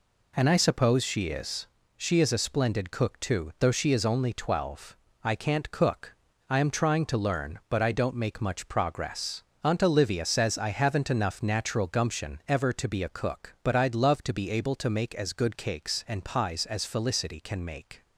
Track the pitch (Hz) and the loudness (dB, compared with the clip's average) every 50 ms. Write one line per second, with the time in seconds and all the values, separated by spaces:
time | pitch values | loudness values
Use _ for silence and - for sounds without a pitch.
0 | _ _ _ _ _ _ _ - 131 143 175 175 - - 120 - 135 117 123 131 | _ _ _ _ _ _ _ 2 4 6 6 6 4 2 4 4 4 6 6 4
1 | - - - 110 95 80 73 69 - - - - - _ _ _ _ _ _ _ | 2 0 -2 -2 -2 -2 -4 -6 -6 -8 -8 -10 -10 _ _ _ _ _ _ _
2 | - - 170 170 160 120 120 110 - - - 147 131 117 98 104 95 90 - - | -2 2 4 4 4 4 2 0 -2 -2 0 0 0 2 0 -2 -4 -6 0 0
3 | 123 - - _ - - 123 92 78 78 - _ - 127 120 - - 151 135 113 | 0 0 0 _ -2 0 0 0 0 -6 -2 _ 2 2 2 2 2 2 2 2
4 | 101 110 113 131 127 123 113 - - - 101 78 69 67 73 - - - - _ | 2 2 2 2 0 -2 -4 -4 -2 -2 -2 -2 -2 -6 -8 -12 -16 -20 -20 _
5 | _ _ _ _ - 113 110 - - 151 147 151 147 - - - 170 120 - _ | _ _ _ _ -2 -2 -2 0 0 0 0 0 -2 -6 0 2 2 2 2 _
6 | - - - _ _ _ _ _ _ _ 131 135 147 151 - - 165 156 151 160 | -14 -20 -20 _ _ _ _ _ _ _ 2 2 2 2 2 0 2 2 2 2
7 | 156 - - 110 101 104 92 80 71 73 82 - _ _ 123 107 107 117 107 131 | 0 0 0 0 2 0 0 0 -2 -6 -10 -14 _ _ 0 2 2 2 2 2
8 | 123 127 - 120 113 107 - - 110 98 90 - - _ - 113 92 82 - - | 0 0 0 -2 -4 -4 -2 -2 -4 -4 -4 -6 -10 _ 0 0 0 0 -2 -6
9 | 80 71 - - - - - - _ _ _ _ - 147 175 170 196 180 151 151 | -8 -6 -6 -8 -8 -8 -8 -10 _ _ _ _ 0 0 2 4 2 4 6 6
10 | 143 104 98 85 80 - - 127 113 110 - - 107 107 95 - 139 139 143 147 | 4 4 2 -2 -2 -2 0 2 2 0 0 -2 -4 -4 0 2 2 2 2 0
11 | 135 - 131 113 104 92 - - - 104 107 110 - - - 120 98 85 - 117 | 0 0 0 2 2 0 -2 -2 -2 0 0 0 -2 -2 -2 -2 -2 0 0 0
12 | 117 117 - - - 73 71 - _ - 143 127 135 127 120 - - 107 107 95 | 0 0 -2 -4 -8 -8 -10 -12 _ 0 0 2 2 0 0 -2 -4 -2 -2 -2
13 | 90 82 _ - - 92 - - - - - _ _ - 120 123 127 135 117 113 | -2 -4 _ -4 -4 -4 -4 -4 -14 -20 -20 _ _ 2 2 4 2 2 2 2
14 | 123 143 143 - - - 110 - 98 92 107 113 110 135 135 _ - 123 107 107 | 4 4 4 2 0 -4 -2 -2 -2 -2 -2 -2 -2 -2 -4 _ -2 0 0 0
15 | 117 - - - 104 90 85 - 123 117 - - - 113 87 73 _ - - - | -2 -4 -4 -6 -6 -6 -2 0 -2 -2 -2 -4 -6 -6 -6 -6 _ -6 -6 -6
16 | - - 113 95 - - - 127 110 92 82 80 - - 107 98 - - - 113 | -4 -6 -6 -6 -6 -4 -2 -2 -2 -2 -2 -6 -6 -4 -4 -6 -6 -4 -4 -2
17 | 110 131 123 - - 82 85 78 _ - 104 92 87 85 76 71 - _ - - | -2 0 -2 -2 -4 -6 -10 -12 _ -6 -6 -6 -4 -6 -8 -10 -14 _ -20 -20
18 | _ _ _ | _ _ _